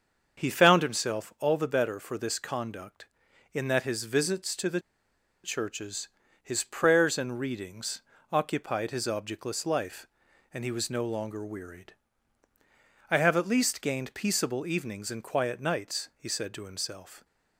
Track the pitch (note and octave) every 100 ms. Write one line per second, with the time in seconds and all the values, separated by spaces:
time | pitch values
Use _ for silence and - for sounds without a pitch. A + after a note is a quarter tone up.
0 | _ _ _ - C#3 - E3+ F3+ D3 A2+
1 | B2 G#2+ - _ D3 D#3 D3+ C3 A2+ G2+
2 | - A2+ A2+ - - B2+ A2+ G2 F#2 _
3 | - _ _ _ _ D3 C3+ C3 C3+ A2+
4 | A2+ C3+ D3+ F#3+ - - F3+ F3 - _
5 | _ _ _ _ - - G#2+ - G#2 G2+
6 | - _ _ _ - A#2+ - - E3 E3
7 | E3 D3 B2+ A#2+ C3+ A2+ F#2 G#2 - -
8 | _ _ _ D#3 - D3 - A2 A2+ C3
9 | A#2 G#2+ G#2 G#2+ B2 A2+ E3 D3+ F#2+ -
10 | - _ _ _ _ B2+ A#2+ A#2 A2+ B2
11 | A#2 A2+ A2 G#2+ G#2+ G#2 F2+ F2 F#2 _
12 | _ _ _ _ _ _ _ _ _ _
13 | _ D3+ E3 E3 F3+ B3 A#3+ - D3 C3
14 | C3 - G#3 - C#3+ B2+ E3+ E3+ B2+ G2+
15 | G#2 A2+ - C#3 B2 A#2+ C#3+ D3+ G2+ -
16 | - _ A#2+ - G2+ G2+ G2 F#2+ - G2
17 | F#2 - _ _ _